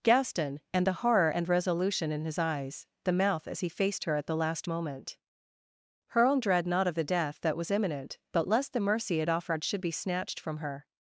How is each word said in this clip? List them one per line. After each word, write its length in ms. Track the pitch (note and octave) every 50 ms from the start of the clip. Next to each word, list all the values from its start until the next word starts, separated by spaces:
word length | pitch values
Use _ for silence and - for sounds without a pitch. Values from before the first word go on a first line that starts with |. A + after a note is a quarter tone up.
| -
Gaston, 580 | A3+ A#3 C4+ C4 - - - D3+ C#3 C#3 D3 _ _ -
and 140 | F#3 F3+
the 140 | F#3 F#3 -
horror 280 | - A#3+ A#3+ G3+ E3+
and 220 | D#3+ - F3 E3+ E3+
resolution 640 | F3 F3+ F3 F#3+ E3+ E3+ F3+ G3 G3+ - F3 D3+
in 120 | D3+ D3+ D#3
his 140 | D#3+ D3+ -
eyes, 480 | E3 E3 D#3 C#3+ C3+ C3+ - - - _ _ _
the 80 | _ F#3
mouth 380 | F3+ F3+ F#3+ G3+ F3+ D#3+ _ -
as 120 | - -
he 80 | F#3+ E3+
faced 360 | - - G3 G3+ G3 - -
her 100 | F3 D3+
at 120 | D3 D3
the 100 | - D#3+
last 320 | D#3+ D#3+ D#3 E3 - -
moment. 500 | F3 E3 E3 E3+ D3+ C#3 C3+ D#3 - - _ _ _ _ _ _ _ _ _ _ _ _ _ _ _ _ _ _ _
Her 180 | - A3+ A#3
own 140 | C4 C#4+ C4+
dread 260 | - G#3 F#3 F3+ E3+
not 220 | F3 F3 F#3 F#3+ F3+
of 80 | D#3+
the 80 | E3 D#3
death 360 | - F3+ F3 D#3+ D3 D3+ _
that 160 | - D#3+ D3
was 140 | - E3+ -
imminent, 480 | G3 G#3+ G#3+ F3 D3+ C#3 C3+ - - _ _ _ -
but 140 | - - -
lest 260 | G#3 B3+ C#4 - -
the 60 | A#3
mercy 400 | G3+ G3 G#3+ A3+ - - F3+ D#3
it 100 | D#3 E3
offered 340 | E3 E3+ - - E3 D#3+ -
should 180 | - - F#3+
be 120 | F3 E3+
snatched 480 | D#3+ - - G3 F3+ F3+ F#3 - - -
from 160 | - E3 D3+
her. 280 | D3+ D#3 D3 C#3 C#3 - _ _ _